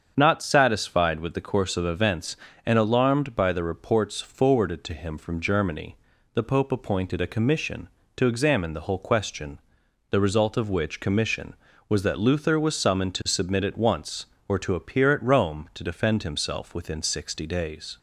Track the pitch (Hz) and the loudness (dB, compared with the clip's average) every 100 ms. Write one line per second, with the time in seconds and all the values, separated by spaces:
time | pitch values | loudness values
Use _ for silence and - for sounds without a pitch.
0 | _ - 147 151 - 147 131 107 - 90 | _ 4 4 4 2 4 4 2 0 2
1 | 85 80 82 92 - 101 92 - 87 85 | 2 0 -4 -6 -2 0 0 -2 -2 2
2 | 110 85 - - - - - 113 107 120 | 0 0 -6 -14 -18 -8 0 2 4 4
3 | 131 143 131 113 92 87 85 82 - 113 | 4 2 0 0 2 2 -2 -6 0 0
4 | 104 - - - 135 131 92 85 - 80 | 0 -6 -12 0 4 4 2 -4 -8 -8
5 | 82 76 - 85 80 101 98 76 - - | -8 -8 -6 -4 0 0 0 -4 -10 -16
6 | _ _ _ - 110 135 135 127 - 95 | _ _ _ -6 0 0 0 -4 -2 -2
7 | 92 87 90 - 117 156 - - - _ | -2 -2 -4 0 0 0 -4 -8 -14 _
8 | _ - 127 117 151 127 82 78 90 95 | _ 0 0 2 2 2 -2 -6 -4 -6
9 | - 113 - - 73 71 _ _ _ _ | 0 0 0 -10 -12 -12 _ _ _ _
10 | _ 101 101 110 107 - 107 92 76 - | _ 0 2 2 2 0 -2 -2 -2 -4
11 | - 101 107 - - - _ _ _ 107 | -2 0 0 -4 -8 -18 _ _ _ 0
12 | 95 73 113 147 165 160 156 - 107 95 | 0 2 2 2 2 0 0 0 0 2
13 | 95 - - - 90 98 95 - 113 82 | -2 -4 -4 -2 0 0 -2 0 0 0
14 | - - - _ - 98 - 87 - 131 | -6 -12 -14 _ -4 -2 0 -4 -2 2
15 | 135 147 117 135 87 76 78 - 90 - | 2 2 4 4 2 -4 -12 -8 -8 0
16 | 110 107 87 71 - 76 - 85 - 78 | 0 2 -2 -4 -4 -6 -8 -10 -6 -6
17 | - 76 - - 80 90 80 78 - - | -4 -6 -8 -8 -4 -4 -4 -8 -14 -14